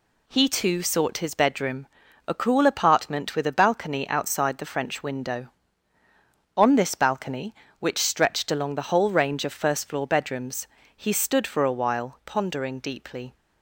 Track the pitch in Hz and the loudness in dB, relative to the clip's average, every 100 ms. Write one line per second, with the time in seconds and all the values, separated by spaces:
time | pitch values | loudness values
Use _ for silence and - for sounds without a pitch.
0 | _ _ _ 269 269 - 190 175 175 170 | _ _ _ 0 0 2 0 -2 -2 0
1 | 156 - 160 - 143 - 135 131 139 _ | -2 -2 -6 2 0 2 -6 -6 -12 _
2 | _ _ - 147 226 254 285 - 175 156 | _ _ -8 -2 2 6 4 4 4 4
3 | - 147 - - 147 147 202 226 165 139 | 2 -6 -4 -2 0 4 4 2 -6 -6
4 | 135 147 - - 139 131 - 143 127 - | -2 -2 -2 0 0 -2 -6 -6 -4 -6
5 | 143 135 127 123 127 _ _ _ _ _ | -6 -6 -6 -8 -10 _ _ _ _ _
6 | _ _ _ _ _ - 226 277 180 - | _ _ _ _ _ 4 6 6 4 2
7 | 135 131 - 127 196 - - _ 165 - | 0 0 -6 -8 -8 -12 -20 _ -4 0
8 | - - 160 - - 147 143 143 - 175 | -2 2 0 0 -2 -2 -2 -4 0 2
9 | 208 180 139 143 143 - 151 147 - 143 | 4 2 2 -2 -6 -2 -2 -2 -4 -6
10 | 139 151 143 127 127 - - _ _ _ | 0 0 0 -8 -8 -10 -14 _ _ _
11 | 214 202 - 269 226 156 139 123 123 120 | -4 -2 0 0 0 0 0 0 -2 -2
12 | 123 - - 214 196 147 131 131 139 123 | -6 -12 -6 -4 -2 -4 -6 -6 -10 -10
13 | - 127 127 _ _ _ | -12 -12 -12 _ _ _